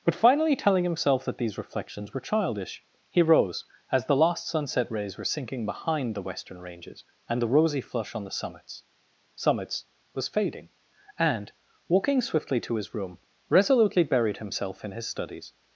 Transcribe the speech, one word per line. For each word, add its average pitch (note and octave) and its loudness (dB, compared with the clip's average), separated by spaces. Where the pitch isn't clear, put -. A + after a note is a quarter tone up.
But - 2
finally D4 4
telling F#3+ 2
himself D#3 0
that B2+ -4
these A2 -2
reflections G#2 -8
were D3 -4
childish, B2+ -4
he F3 2
rose C#3+ 4
as C3 2
the C#3+ 2
last D#3+ 2
sunset C#3 -2
rays G#2 -4
were G#2 -8
sinking B2 -4
behind B2 -2
the G2+ -4
western F2+ -8
ranges F2 -12
and A#2+ 0
the A#2 2
rosy D3 4
flush - -6
on G#2+ -4
the F#2+ -10
summits - -10
summits A2 -2
was C3 -6
fading, G3+ -4
and, A#2 0
walking A#3+ 2
swiftly C#3+ 0
to - -2
his G#2+ -4
room, F#2+ -6
resolutely G3+ 4
buried A#2 2
himself G2 -8
in G2+ -6
his A2+ -8
studies. E2+ -10